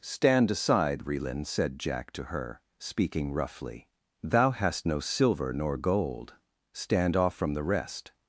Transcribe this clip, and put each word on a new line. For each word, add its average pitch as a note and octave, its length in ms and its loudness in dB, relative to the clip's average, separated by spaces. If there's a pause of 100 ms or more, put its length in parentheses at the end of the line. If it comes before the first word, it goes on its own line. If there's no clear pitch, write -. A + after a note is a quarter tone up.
"Stand C3 460 4
aside, D#2 560 0
relin," C#2 400 -4
said C#2+ 320 -2
Jack B1+ 360 -4
to - 100 -8
her, B1 360 -8 (200)
speaking D#2 540 -2
roughly. B1+ 540 -6 (360)
"Thou A#2 260 4
hast G2+ 340 -2
no D#2 160 2
silver C#2+ 540 2
nor C#2+ 240 -2
gold, C#2 560 -2 (400)
stand F2+ 420 2
off F2+ 200 4
from D#2 180 -2
the D2 120 -2
rest." - 480 -4 (160)